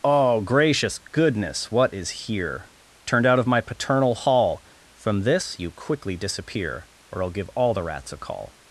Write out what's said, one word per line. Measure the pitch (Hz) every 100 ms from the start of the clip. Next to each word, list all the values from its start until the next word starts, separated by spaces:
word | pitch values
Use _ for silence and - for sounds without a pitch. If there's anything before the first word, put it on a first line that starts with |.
"Oh, | 139 143 131 117
gracious | 95 131 156 139 107 -
goodness! | - 151 160 110 87 65 -
what | 110 131
is | 95 87
here? | - - 104 82 65 - - - -
Turned | - 123
out | 127 127
of | 123
my | 123
paternal | - - - 135 131
hall! | 113 139 127 98 78 - - -
From | - 110 101
this | 104 180 - -
you | 85
quickly | - - 147 98 87
disappear, | 98 - - 113 82 64 - _ _
Or | -
I'll | 90
give | 92 90
all | 123 123
the | 98
rats | 82 73 -
a | -
call." | - 50 50 - -